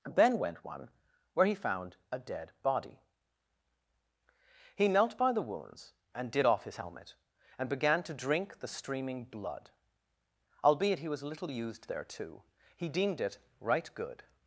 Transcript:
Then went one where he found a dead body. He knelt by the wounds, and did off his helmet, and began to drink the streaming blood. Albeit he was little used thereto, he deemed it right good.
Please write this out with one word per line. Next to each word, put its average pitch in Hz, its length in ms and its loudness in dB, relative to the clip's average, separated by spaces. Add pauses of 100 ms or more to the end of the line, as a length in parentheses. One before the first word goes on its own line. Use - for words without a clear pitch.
Then 208 340 4
went 85 240 -4
one 69 260 -10 (440)
where 180 120 6
he 208 100 2
found 92 400 -4 (160)
a 127 80 -6
dead 90 320 -8 (120)
body. 135 360 -2 (1800)
He 202 120 4
knelt 202 300 4
by 254 140 4
the 226 100 0
wounds, 90 520 -8 (200)
and 123 180 -6
did 139 160 6
off 110 180 6
his 101 140 -8
helmet, - 380 -12 (440)
and 127 100 -2
began 147 360 2
to 165 100 -8
drink 147 460 -2
the 123 80 -8
streaming 131 560 -6
blood. 95 460 -8 (920)
Albeit 151 380 4
he 160 80 -6
was 143 140 -4
little 147 280 -6
used 117 380 -6
thereto, 82 560 -8 (320)
he 170 120 -4
deemed 170 320 -2
it 101 180 -2 (220)
right 123 340 0
good. 78 280 -8 (240)